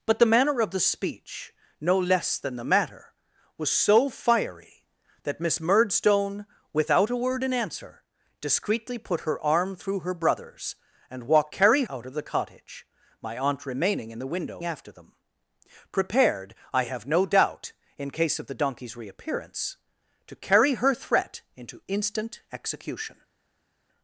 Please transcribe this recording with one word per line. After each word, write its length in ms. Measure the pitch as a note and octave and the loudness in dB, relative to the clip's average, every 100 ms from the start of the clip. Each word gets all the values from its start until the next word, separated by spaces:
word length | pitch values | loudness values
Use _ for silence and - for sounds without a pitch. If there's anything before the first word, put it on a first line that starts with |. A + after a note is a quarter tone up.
But 140 | - A3 | 0 4
the 60 | |
manner 360 | A#3 A3+ C#4+ C4 | 4 4 2 2
of 100 | G#3 | 0
the 80 | F3+ | 0
speech, 720 | - - F3+ A2 - - - _ _ _ | -2 0 -4 -6 -14 -14 -14 _ _ _
no 180 | D#3+ F#3+ | 0 2
less 400 | F3+ F#3 - - | 2 0 0 -4
than 180 | C#3 | -6
the 80 | B2 | -6
matter, 500 | B2+ F#3+ D3 G2 - _ _ _ _ - | 2 2 2 -8 -20 _ _ _ _ -6
was 140 | D3+ | -2
so 380 | - - G#3+ C4+ | 0 6 6 4
fiery, 800 | - - A#3 A#2+ F2 - _ _ _ _ _ | 0 2 2 2 -6 -18 _ _ _ _ _
that 180 | - C#3 | -6 -2
Miss 180 | E3 - | -2 -2
Murdstone, 880 | D#3+ G#3 A3+ - G#3 G3+ G3+ G3+ G#3 _ _ | 2 4 4 2 4 4 2 -6 -12 _ _
without 380 | D3+ D#3 D3+ G#3+ | -2 4 4 4
a 60 | B3 | 0
word 260 | B3+ C4 | 0 0
in 100 | C4 | -2
answer, 480 | B3+ G3 - F#2 - _ _ _ _ | -2 -2 -6 -14 -18 _ _ _ _
discreetly 580 | D3 - - A3+ - B3 | -2 -2 0 -2 -2 -8
put 240 | - E3+ | -2 -2
her 180 | - C#3+ | -2 -2
arm 340 | D3 D#3+ F#3+ | 2 2 0
through 240 | F#3 - G3 | -6 -4 -4
her 160 | D#3 | -4
brother's, 600 | F3+ D#3+ B2 E2 - - - _ _ _ | 0 0 0 -6 -12 -12 -12 _ _ _
and 160 | B2+ A#2+ | -10 4
walked 260 | D3+ C#3+ | 4 4
carry 380 | - G3+ C#4+ A#3 | 4 4 6 0
out 180 | C3 A#2 | -6 -6
of 80 | |
the 80 | C#3+ | -8
cottage; 640 | - C#3+ G#2+ F#2 - - _ _ _ _ | -2 -2 -2 -10 -18 -20 _ _ _ _
my 160 | A2+ A#2+ | -8 -2
aunt 300 | C#3 C#3 C#3 | -2 -2 -6
remaining 440 | B2+ F3+ F3 A2+ | -2 -2 -2 -6
in 60 | A2+ | -10
the 160 | C3+ | -6
window 260 | F3 C#3 F#2+ | -6 -6 -6
after 300 | E3+ D#3 - | -8 -8 -12
them; 220 | - - _ _ _ _ _ _ - _ | -20 -20 _ _ _ _ _ _ -20 _
prepared, 640 | - F#3 A#3 G#3+ G2+ G2 - - | -4 0 2 2 0 -10 -18 -4
I 120 | B2+ | -2
have 200 | B2 B2+ | -2 -6
no 200 | B2 D#3+ | -2 0
doubt, 480 | F#3+ G3 A#2+ D#2+ - _ _ - | 4 4 4 -2 -18 _ _ -10
in 140 | C#3 | -8
case 280 | D#3+ E3 - | -2 -2 -2
of 80 | B2+ | -8
the 80 | |
donkey's 400 | A#2 C#3+ B2 A#2+ | -4 -4 -4 -12
reappearance, 800 | A#2+ G#2+ - - C#4 E2+ - - - _ _ _ _ - | -10 -12 -12 -8 -8 -8 -10 -10 -12 _ _ _ _ -20
to 100 | - | -16
carry 380 | - G3+ C#4+ | 2 4 4
her 200 | G#3+ B3+ | 2 0
threat 460 | B3 - G3 - - _ - | 0 0 0 0 -14 _ -16
into 260 | A#2+ A#2 - | -16 -16 -6
instant 520 | G3+ G#3 - A3+ - _ | -4 -2 -4 -6 -12 _
execution. 640 | B2 - - - A#2+ - - _ _ _ _ _ _ _ _ | -10 -10 -8 -8 -8 -8 -12 _ _ _ _ _ _ _ _